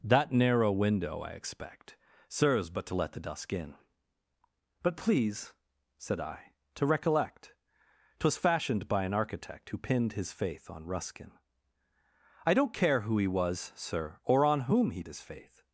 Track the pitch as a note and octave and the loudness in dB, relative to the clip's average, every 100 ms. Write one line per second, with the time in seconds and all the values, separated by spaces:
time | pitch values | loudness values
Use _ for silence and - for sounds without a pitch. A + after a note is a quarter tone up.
0 | G#2+ B2+ D3+ B2+ B2 A#2+ G#2+ G2 G#2 G#2 | 4 4 4 2 4 4 2 2 2 2
1 | D#2+ D#2 D#2 F2 - - D2+ - - - | -2 -6 -10 -10 -14 -12 -14 -16 -20 -20
2 | _ _ _ - D3 A#2+ E2+ F2+ - F#2 | _ _ _ 0 2 2 -2 -8 -4 -2
3 | D#2 D#2 D2+ D2+ - F#2 D2 - _ _ | -2 -6 -10 -10 -6 -6 -6 -14 _ _
4 | _ _ _ _ _ _ _ _ F3 E3+ | _ _ _ _ _ _ _ _ -4 0
5 | A3 F3 A2 G2+ - _ _ _ _ _ | 2 2 2 -2 -14 _ _ _ _ _
6 | - F2+ D2+ D#2+ - _ _ - C#3+ D3+ | -6 -4 -4 -10 -18 _ _ -2 0 2
7 | E3 D3+ A2+ - - _ _ _ _ _ | 2 0 -2 -8 -20 _ _ _ _ _
8 | _ _ D#3 - F3 E3 - A2 - G2+ | _ _ 0 2 2 2 0 -2 2 0
9 | F#2 G#2 G#2+ F2 - C#2+ - - - B2+ | 2 0 -2 -6 -10 -14 -10 -8 -2 0
10 | A#2 G#2 F2+ - F#2+ D2+ - E2 D#2+ F2+ | 0 -2 -6 -4 -4 -4 -12 -12 -6 -6
11 | - - - _ _ _ _ _ _ _ | -6 -14 -20 _ _ _ _ _ _ _
12 | _ _ _ - - G3+ C#4 - F3 C3 | _ _ _ -2 4 4 2 2 2 2
13 | G#2 A2 F#2+ F#2 F2 F2+ - - - E2+ | 2 2 4 2 0 -2 -8 -12 -4 -4
14 | D#2 - - C3 D3 D3 B2 A3+ G3+ F2+ | -4 -6 2 4 4 2 2 2 2 -2
15 | E2 F2 - D#2 - _ _ | -10 -12 -14 -16 -16 _ _